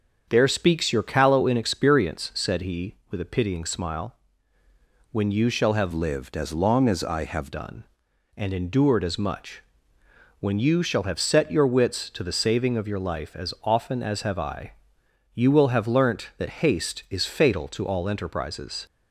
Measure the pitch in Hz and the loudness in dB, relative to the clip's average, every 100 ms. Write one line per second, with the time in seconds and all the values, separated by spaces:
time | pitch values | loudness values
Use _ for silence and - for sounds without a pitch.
0 | _ _ _ 113 131 - 175 165 - 113 | _ _ _ 4 4 4 2 2 0 -2
1 | - 135 135 135 107 120 110 - 135 143 | 0 4 6 4 2 0 -2 2 4 4
2 | 85 - - - - 90 95 87 92 _ | 2 -4 -10 -6 -2 -2 -2 -6 -6 _
3 | _ 90 85 - 104 87 80 - 87 80 | _ -8 -4 -2 -2 -2 -6 -6 -6 -6
4 | 110 _ _ _ _ _ _ _ _ _ | -8 _ _ _ _ _ _ _ _ _
5 | _ 110 104 104 117 - 113 107 95 82 | _ -2 0 2 0 2 2 2 0 -2
6 | 82 69 64 78 73 80 98 123 127 85 | -2 -4 -6 -6 -4 0 2 4 2 0
7 | - 80 73 85 69 - - 110 - _ | -2 -6 -4 -6 -6 -10 -12 -16 -20 _
8 | _ _ _ - 101 95 90 120 143 110 | _ _ _ -8 -4 -4 0 2 4 4
9 | 87 - 101 - - - _ _ _ _ | 0 -2 -4 -4 -12 -20 _ _ _ _
10 | _ _ _ _ 101 101 135 170 170 113 | _ _ _ _ -2 0 2 2 0 -2
11 | 98 85 - 151 151 151 139 123 120 - | -2 -4 2 2 2 2 4 4 2 0
12 | - - 87 - 110 120 123 117 104 101 | -12 -8 -6 -2 2 2 0 -2 -2 -4
13 | 92 80 76 - 90 - - 113 - 127 | -4 -6 -8 -10 -10 -8 0 0 0 -4
14 | 110 101 107 90 73 - - - _ _ | -4 -4 -4 -4 -6 -8 -14 -20 _ _
15 | _ _ _ - 127 151 139 120 110 123 | _ _ _ 0 4 6 4 2 2 4
16 | 131 101 - _ 87 - 160 87 - - | 4 2 -8 _ -8 0 0 2 -4 -10
17 | - 92 - - 151 92 73 - 98 92 | -10 -6 -6 2 2 2 -6 -6 -4 -2
18 | 92 101 90 80 67 - 71 - - _ | -2 -4 -4 -6 -6 -8 -10 -12 -14 _
19 | _ | _